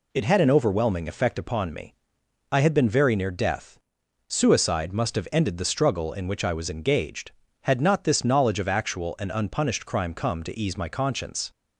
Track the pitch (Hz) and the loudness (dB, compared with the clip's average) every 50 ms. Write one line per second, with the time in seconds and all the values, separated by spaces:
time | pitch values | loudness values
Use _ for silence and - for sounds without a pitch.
0 | _ _ _ 139 104 113 190 202 160 127 131 143 120 107 92 104 117 117 95 85 | _ _ _ -2 2 4 4 6 6 6 6 6 4 4 2 2 0 0 0 -2
1 | 82 78 - - 131 117 - - 85 - 123 110 95 85 73 - 50 - _ _ | -4 -6 -2 0 0 0 0 -4 -6 -4 -4 -4 -4 -4 -6 -10 -14 -16 _ _
2 | _ _ _ _ _ _ _ _ _ _ 139 139 135 165 147 147 127 110 98 135 | _ _ _ _ _ _ _ _ _ _ 0 4 4 4 4 4 4 4 4 4
3 | 147 131 110 98 92 98 90 90 110 90 71 - - - - _ _ _ _ _ | 4 4 2 2 0 -2 -2 -2 -2 -2 -2 -4 -8 -20 -20 _ _ _ _ _
4 | _ _ _ _ _ _ - - - 247 160 - - - 87 80 78 87 95 107 | _ _ _ _ _ _ -2 2 4 6 6 6 4 0 0 -2 -2 -4 -2 -2
5 | 117 117 - 110 87 - - 160 160 110 87 85 92 - - - 151 147 98 87 | -2 -2 -2 -4 -4 0 0 0 0 0 0 -2 -4 -4 -2 2 0 0 2 0
6 | 80 - - 98 92 90 101 - - 95 85 80 82 85 82 80 80 135 143 - | -4 -4 -4 -6 -4 -4 -4 -2 -2 -2 -2 -2 -4 -6 -8 -4 0 0 0 0
7 | 80 64 55 - - - - _ _ _ _ _ _ - 135 120 139 185 202 180 | -2 -4 -10 -14 -16 -16 -20 _ _ _ _ _ _ 0 0 2 2 2 2 2
8 | _ 160 143 - - 120 127 143 135 113 98 104 92 95 95 107 - - - 92 | _ 0 0 0 2 2 2 4 2 2 0 0 -2 0 -2 -2 -2 -4 -6 -6
9 | 85 85 - - 101 95 - 110 107 92 - - 151 139 101 - - - - 107 | -6 -6 -6 -6 -8 -4 -2 -4 -4 -2 -2 -2 -2 -2 -2 -4 -6 -4 -2 -2
10 | 92 85 82 - - 127 87 82 82 - - 113 107 98 85 101 87 80 - - | -2 -2 -4 -4 -4 -4 -4 -4 -6 -8 -6 -4 -6 -4 -4 -6 -8 -6 -4 -4
11 | 135 139 120 - - - - - - - _ _ _ _ _ | -4 -2 -2 -6 -8 -8 -8 -10 -10 -10 _ _ _ _ _